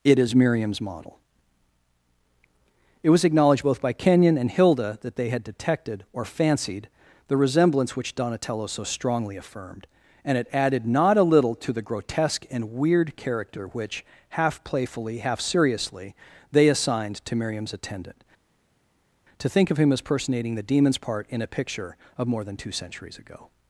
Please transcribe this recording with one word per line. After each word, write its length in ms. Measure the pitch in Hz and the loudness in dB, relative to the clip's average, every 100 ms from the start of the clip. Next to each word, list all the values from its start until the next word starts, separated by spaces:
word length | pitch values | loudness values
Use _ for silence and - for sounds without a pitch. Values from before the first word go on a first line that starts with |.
"It 140 | 143 131 | 6 4
is 180 | 120 | 6
Miriam's 460 | 127 127 117 107 101 | 4 4 2 -2 -6
model!" 380 | 104 82 82 _ _ _ _ _ _ _ _ _ _ _ _ _ _ _ _ _ _ _ | -8 -10 -16 _ _ _ _ _ _ _ _ _ _ _ _ _ _ _ _ _ _ _
It 60 | 156 | 4
was 140 | 170 | 4
acknowledged 420 | 175 156 147 139 | 6 4 6 4
both 160 | 143 131 | 2 0
by 140 | 127 | -4
Kenyon 440 | - 185 180 170 156 | 0 4 6 6 4
and 120 | 123 | 0
Hilda 480 | - 180 131 104 107 | 4 4 4 -2 -8
that 140 | 123 - | -10 -6
they 140 | 120 | -4
had 140 | 120 | -4
detected, 640 | 110 - - 160 - 101 - | -8 -8 -4 -4 -6 -12 -10
or 140 | - 110 | -10 -10
fancied, 640 | - 156 143 - 98 107 _ _ _ _ | 0 0 0 -2 -10 -12 _ _ _ _
the 100 | 139 | 0
resemblance 580 | 139 147 175 139 123 - | 2 4 4 4 -2 -4
which 200 | - - | -8 -6
Donatello 500 | 120 113 - 110 107 | -6 -6 -6 -6 -6
so 180 | - | -8
strongly 520 | 101 - 131 120 104 95 | -8 -4 -2 -2 -4 -10
affirmed; 520 | - 107 92 90 - _ _ _ | -16 -18 -16 -18 -20 _ _ _
and 140 | 143 127 | -2 -2
it 100 | 117 | -2
added 340 | 139 135 131 113 | 0 0 0 0
not 300 | 131 180 214 | 2 4 4
a 60 | |
little 300 | 175 156 123 117 | 6 6 4 -2
to 180 | - | -6
the 80 | 113 | -6
grotesque 640 | 104 107 - - 156 - - | -6 -8 -4 -2 -2 -2 -8
and 220 | 123 110 | -8 -6
weird 440 | 120 156 175 160 - | -2 2 2 0 -4
character 520 | 135 117 101 - 95 | -6 -6 -8 -12 -10
which, 380 | 120 107 - _ _ _ | -8 -8 -12 _ _ _
half 340 | - 160 - | -2 -2 -4
playfully, 560 | - 143 123 - 110 117 | -6 -4 -4 -6 -10 -6
half 200 | 127 117 | -6 -4
seriously, 760 | - 180 147 110 - 92 98 - - - _ | -2 2 2 0 -8 -10 -18 -18 -20 -20 _
they 160 | 143 151 | 4 4
assigned 480 | 135 - 113 107 101 - | 4 -2 -2 -4 -10 -6
to 100 | 117 | -4
Miriam's 380 | 113 110 107 | -4 -6 -10
attendant, 500 | 101 - 98 85 - _ _ _ _ _ _ _ _ _ _ _ _ | -12 -12 -12 -14 -18 _ _ _ _ _ _ _ _ _ _ _ _
to 100 | - | 0
think 220 | 196 190 | 2 2
of 80 | 151 | 4
him 140 | 147 | 2
as 80 | 131 | 2
personating 560 | - 139 - 123 117 110 | -2 -4 -2 -4 -4 -8
the 60 | |
demon's 360 | 101 143 143 131 | 0 2 4 2
part 280 | - 107 101 | -6 -8 -6
in 100 | 120 | -8
a 60 | 110 | -6
picture 500 | - 127 - 90 - _ - | -6 -8 -8 -12 -16 _ -6
of 100 | 120 | -4
more 160 | 113 | -4
than 120 | 101 101 | -6 -12
two 160 | 104 | -10
centuries 440 | - 87 - - - | -10 -12 -16 -18 -20
ago. 340 | - 82 - _ | -20 -20 -20 _